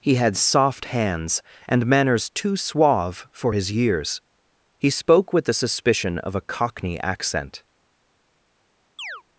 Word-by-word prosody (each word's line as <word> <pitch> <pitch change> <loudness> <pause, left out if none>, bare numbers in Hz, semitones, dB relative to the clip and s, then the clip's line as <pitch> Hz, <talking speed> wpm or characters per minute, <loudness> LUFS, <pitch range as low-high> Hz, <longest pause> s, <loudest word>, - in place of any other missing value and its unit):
He 140 - +3
had 115 -5 +2
soft 135 +6 +3
hands 95 -9 -2 0.3
and 125 -1 +2
manners 130 -3 +3
too 200 -1 -2
suave 140 - +1
for 120 -4 -3
his 100 -2 -2
years. 115 +3 -1 0.6
He 140 - +2
spoke 165 +7 +4
with 165 -5 +2
the 120 - +1
suspicion 115 -7 0
of 95 +4 -7
a - - -2
cockney 95 -9 -5
accent. - - -4
120 Hz, 130 wpm, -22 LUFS, 100-135 Hz, 0.6 s, spoke